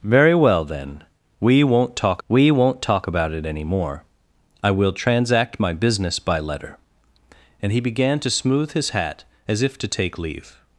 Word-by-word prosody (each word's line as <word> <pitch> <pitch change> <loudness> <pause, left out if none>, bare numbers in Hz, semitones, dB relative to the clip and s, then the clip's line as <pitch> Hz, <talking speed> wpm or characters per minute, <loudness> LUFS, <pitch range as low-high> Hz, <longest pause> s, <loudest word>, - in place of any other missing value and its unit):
"Very 135 +10 +6
well, 150 - +4
then; 75 0 -11 0.4
we 130 +7 +5
won't 125 -2 +2
talk 95 -4 -1
we 135 +7 +5
won't 130 -2 +2
talk 100 -4 -1
about 80 -2 -2
it 80 -1 -7
any 75 -1 -7
more. 85 -5 -4 0.6
I 100 - +3
will 95 -1 +1
transact 120 +2 +1
my 100 -5 0
business 95 -1 -1
by 90 -3 -2
letter." 75 -2 -9 0.9
And 100 +1 -2
he 120 - +1
began 130 +4 0
to 130 -4 -3
smooth 140 +5 0
his 155 -4 -1
hat, - - -5 0.2
as 110 +3 -1
if 135 0 -2
to - - -4
take 95 -4 -4
leave. 80 -3 -10
105 Hz, 180 wpm, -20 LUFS, 85-130 Hz, 0.9 s, Very